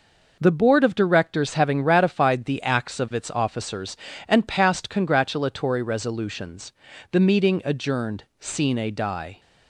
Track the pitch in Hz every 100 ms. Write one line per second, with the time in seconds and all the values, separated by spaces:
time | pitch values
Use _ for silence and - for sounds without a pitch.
0 | _ _ _ _ 175 160 233 285 254 196
1 | 185 170 160 156 143 156 143 139 139 170
2 | 180 - 135 131 120 135 131 123 - -
3 | 120 120 - 120 110 120 - 101 95 -
4 | - - - 226 - - 190 180 - 208
5 | 170 139 131 151 139 - 135 127 117 110
6 | 117 113 107 - 90 87 - _ - -
7 | - 180 185 202 190 185 - 143 139 131
8 | 113 104 _ _ - - 143 123 110 107
9 | 104 90 82 101 _ _